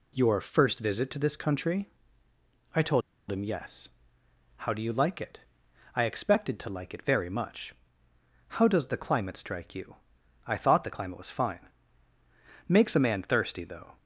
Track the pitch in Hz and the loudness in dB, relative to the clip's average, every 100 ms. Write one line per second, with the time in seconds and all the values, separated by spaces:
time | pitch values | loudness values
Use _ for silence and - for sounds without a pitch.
0 | _ 127 120 101 - - 131 - 107 101 | _ 2 4 4 2 2 2 2 -2 -2
1 | 135 147 147 - 156 143 165 185 196 _ | -2 -2 -2 0 -2 0 0 -4 -6 _
2 | _ _ _ _ _ _ _ 165 156 139 | _ _ _ _ _ _ _ -2 2 0
3 | - _ - 98 101 92 - - - _ | 0 _ -6 -4 -4 -6 -6 -10 -10 _
4 | _ _ _ _ _ - - 110 113 113 | _ _ _ _ _ -8 -6 -4 -2 0
5 | 156 - - - _ _ _ _ - - | 0 -2 -12 -14 _ _ _ _ -6 -2
6 | 117 - - 208 - 110 - 95 90 - | 0 -2 2 2 2 -6 -6 -8 -8 -6
7 | - 123 87 107 98 - - - _ _ | 0 0 0 -4 -6 -8 -14 -16 _ _
8 | _ _ _ _ _ - 226 180 131 123 | _ _ _ _ _ 2 4 4 0 -6
9 | - 139 95 - - 90 - - - - | 0 -2 0 -6 -6 -8 -8 -10 -10 -16
10 | _ _ _ _ - 113 - 160 - - | _ _ _ _ -6 0 4 4 2 -8
11 | 92 90 - - 120 85 - _ _ _ | -8 -8 -10 -4 -4 -4 -16 _ _ _
12 | _ _ _ _ - - - 185 226 156 | _ _ _ _ -20 -20 2 4 6 4
13 | 127 101 92 120 98 - 85 87 - - | 4 0 2 2 2 -6 -10 -14 -16 -20